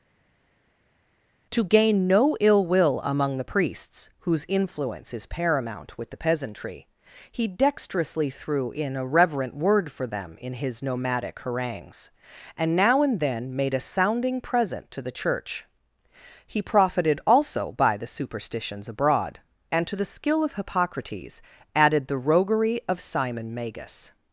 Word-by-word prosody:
To 230 -2 +1
gain 215 -1 +4
no 220 +11 +4
ill 205 -3 +5
will 175 -5 +3
among 140 -1 -1
the 130 - -4
priests, - - -1
whose 165 -3 -1
influence 175 - -3
is 105 -5 -3
paramount 135 - -3
with 115 -1 -10
the - - -13
peasantry, 155 -9 -3 0.4
he 230 -2 -2
dexterously 180 - +1
threw 135 -2 -4
in 145 -3 -5
a 130 -1 -4
reverent 145 -3 +2
word 195 0 +2
for 130 - -7
them 100 -8 -8
in 125 0 -8
his 125 -1 -4
nomadic 125 -2 -3
harangues, 125 -1 -4 0.4
and 160 +1 0
now 245 +9 +5
and 265 -8 +1
then 130 -3 -3
made 135 -1 -1
a 130 - 0
sounding 240 - +3
present 240 -3 -1
to - - -6
the - - -7
Church. - - -4 0.8
He 215 - -4
profited 180 -8 +2
also 270 +7 +4
by - - +2
the - - -10
superstitions 105 -3 -4
abroad, 140 +6 0 0.3
and 165 +1 +1
to 200 - -5
the 200 - -1
skill 305 - +3
of 305 - -2
Hippocrates 180 -3 -3 0.3
added 150 -2 +4
the 140 -1 -2
roguery 220 - +2
of 185 -1 -2
Simon 115 -6 +2
Magus. 115 -3 -1
155 Hz, 145 wpm, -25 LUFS, 130-200 Hz, 0.8 s, ill